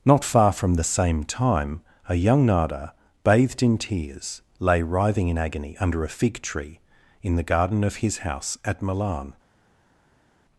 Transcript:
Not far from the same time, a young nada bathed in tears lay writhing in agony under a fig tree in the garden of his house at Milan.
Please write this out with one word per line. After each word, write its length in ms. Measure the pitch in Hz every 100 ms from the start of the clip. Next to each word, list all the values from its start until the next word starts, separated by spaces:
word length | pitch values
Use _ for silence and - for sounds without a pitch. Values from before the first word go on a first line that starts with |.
Not 220 | 131 143
far 300 | - 120 104
from 220 | 90 95
the 80 | 85
same 420 | 80 - 87 80
time, 560 | 76 - 127 87 73 76 _ _ -
a 80 |
young 300 | 87 98 139
nada 480 | 123 90 80 71 76 _ _ _
bathed 360 | 107 110 127 -
in 160 | 123 110
tears 640 | - 95 73 69 - - _ _
lay 240 | 90 87
writhing 460 | 82 90 104 107 87
in 100 | 82
agony 380 | 80 78 73 82
under 240 | 92 82
a 100 | 78
fig 260 | - 120 -
tree 380 | - 78 73 82 _ _ _ _
in 140 | 101
the 140 | 85 82
garden 340 | 85 90 107
of 140 | 101 -
his 220 | 107 -
house 380 | 85 69 - -
at 180 | - 95
Milan. 520 | 98 95 104 80 69 - _ _ _ _ _ _ _ _ _ _ _